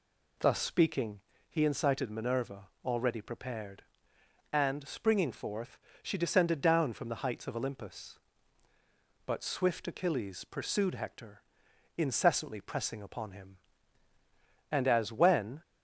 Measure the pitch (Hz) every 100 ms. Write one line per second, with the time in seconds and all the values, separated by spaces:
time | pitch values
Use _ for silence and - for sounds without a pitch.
0 | _ _ _ _ 147 117 - - 165 -
1 | 110 104 _ _ _ 160 151 139 147 135
2 | 113 107 117 127 104 98 98 _ - 120
3 | 123 110 - 117 131 117 101 98 _ _
4 | _ _ _ _ _ 151 139 143 139 -
5 | 220 214 151 - 117 107 120 - _ -
6 | - 180 165 202 170 156 165 165 143 110
7 | 117 110 131 123 - 113 131 - 101 -
8 | - - _ _ _ _ _ _ _ _
9 | _ _ - 117 - - 180 - - -
10 | 180 143 101 92 - - - - 196 120
11 | 110 - 110 107 _ _ _ _ _ -
12 | 147 - 175 - 143 107 - 139 - 110
13 | 101 - 107 98 95 95 _ _ _ _
14 | _ _ _ _ _ _ _ 147 127 117
15 | 107 113 175 143 104 147 _ _